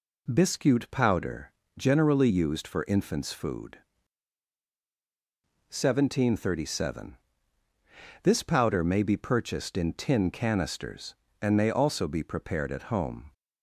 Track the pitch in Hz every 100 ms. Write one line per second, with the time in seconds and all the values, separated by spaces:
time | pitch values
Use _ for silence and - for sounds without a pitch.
0 | _ _ - 120 190 - 156 120 - -
1 | 117 90 64 58 73 _ _ - 131 147
2 | 151 139 127 90 78 78 - 85 - 101
3 | - 76 67 - 78 58 55 - _ _
4 | _ _ _ _ _ _ _ _ _ _
5 | _ _ _ _ _ _ _ - 139 123
6 | 139 - 123 107 101 82 78 - 76 58
7 | 52 - _ _ _ _ _ _ _ -
8 | - - - - - 160 117 95 82 98
9 | 101 101 - 120 - 80 - 95 82 -
10 | - 123 92 - 117 104 73 - 62 50
11 | - - _ _ 104 104 110 117 147 -
12 | 82 80 - 82 - 82 69 67 - 110
13 | 69 58 65 _ _ _